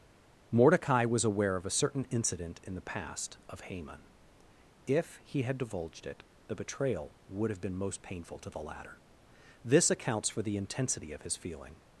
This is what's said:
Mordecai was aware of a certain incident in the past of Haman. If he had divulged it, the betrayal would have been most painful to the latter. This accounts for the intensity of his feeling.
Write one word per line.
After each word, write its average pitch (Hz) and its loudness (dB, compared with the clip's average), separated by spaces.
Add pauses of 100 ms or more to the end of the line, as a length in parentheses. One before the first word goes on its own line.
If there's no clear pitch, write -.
(500)
Mordecai 123 8
was 117 2
aware 101 4
of 90 -6
a 92 -4
certain 139 0
incident 90 -2
in 95 -10
the 87 -6
past - -8 (140)
of 85 -12
Haman. - -12 (760)
If 156 0
he 143 -2
had 131 -2
divulged 95 -6
it, - -10 (240)
the - -6
betrayal 95 -4
would 107 -2
have 95 -8
been 95 -4
most 95 -4
painful 85 -12
to - -12
the 82 -10
latter. 76 -12 (640)
This 143 6
accounts - 0
for - -2
the 101 0
intensity 101 -2
of 73 -10
his 85 -4
feeling. 73 -10 (200)